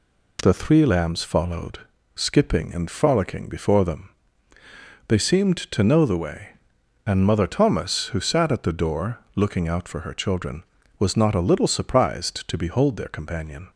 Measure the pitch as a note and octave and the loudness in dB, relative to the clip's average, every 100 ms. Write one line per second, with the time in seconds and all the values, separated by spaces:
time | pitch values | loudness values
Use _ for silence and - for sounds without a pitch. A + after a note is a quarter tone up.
0 | _ _ _ - G#2 F2+ - D#3 D3+ F2+ | _ _ _ 0 2 2 4 4 6 2
1 | E2+ E2+ - F2 E2+ E2 F2+ - - _ | 0 -4 -2 -2 -2 -6 -8 -14 -20 _
2 | _ - - - C#3 E2+ - F2 E2 - | _ -8 2 2 2 -2 -2 -6 -6 0
3 | D3 B2 F2+ - - - - G2+ F2+ D#2 | 2 2 0 -8 -10 -6 2 2 2 -4
4 | F#2 _ _ _ _ _ - - - - | -12 _ _ _ _ _ -20 -20 -20 -20
5 | - G#2+ - F#3 G3 F3 - - G#2 D#3+ | 0 0 2 2 2 0 -2 0 4 4
6 | C#3+ F2 D#2 C2+ - _ _ _ _ _ | 4 0 -4 -10 -18 _ _ _ _ _
7 | - F#2+ F#2+ G#2+ F#2 - A3 G2+ E2 - | 0 2 4 4 2 4 2 2 -2 -6
8 | - F#2+ - E3 D#3+ B2+ - E2 D#2+ D2+ | -4 -4 -2 0 0 0 -2 -2 -2 -2
9 | G2 A#2+ _ - G2+ G2 E2 F2 - D2+ | -6 -8 _ -2 0 0 -2 -2 -4 -10
10 | - - - F#2 D2+ C#2+ - _ _ _ | -8 -6 -4 -2 -4 -10 -14 _ _ _
11 | F#2+ - G#2+ G2+ F2+ F3+ A3 - - B2+ | 0 2 2 2 2 2 2 -2 0 2
12 | G2 - - - - E2+ E2+ A#2 C#3+ G2 | 2 -2 -8 -10 -8 -6 -4 0 0 -2
13 | - - D#2 E2 D#2 C#2+ F#2 | -10 -10 -8 -8 -8 -14 -16